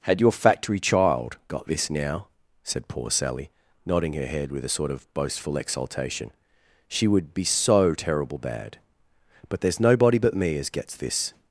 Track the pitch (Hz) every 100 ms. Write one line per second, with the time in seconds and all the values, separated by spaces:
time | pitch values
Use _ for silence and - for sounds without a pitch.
0 | - 95 113 - 113 - - 101 - 95
1 | 92 62 60 - _ 78 - 76 - 76
2 | 73 80 101 _ _ _ - 65 - 65
3 | 58 - 67 64 - _ _ _ 85 87
4 | 82 73 65 73 69 67 64 - 73 69
5 | _ 71 71 - 78 71 - - 64 -
6 | 65 - 57 _ _ _ _ _ _ -
7 | 110 101 76 - 90 - - 104 90 80
8 | - 76 67 71 64 57 52 - _ _
9 | _ _ _ _ - 95 92 - 117 120
10 | 120 120 113 95 87 73 67 71 - -
11 | 62 - - _ _